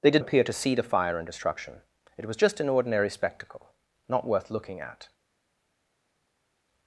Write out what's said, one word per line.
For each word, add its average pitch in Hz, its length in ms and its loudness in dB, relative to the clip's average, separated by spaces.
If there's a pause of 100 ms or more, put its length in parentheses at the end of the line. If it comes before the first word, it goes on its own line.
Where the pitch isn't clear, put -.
They 143 80 8
did 147 120 4
appear 139 260 4
to 117 80 0
see 131 240 0
the 117 80 0
fire 90 320 0
and 82 100 -6
destruction; - 560 -8 (360)
it - 80 -10
was 110 100 -6
just 208 240 2
an 147 80 0
ordinary 117 420 2
spectacle, - 640 -8 (380)
not 123 180 0
worth 104 240 0
looking 95 300 -8
at. - 260 -14 (1800)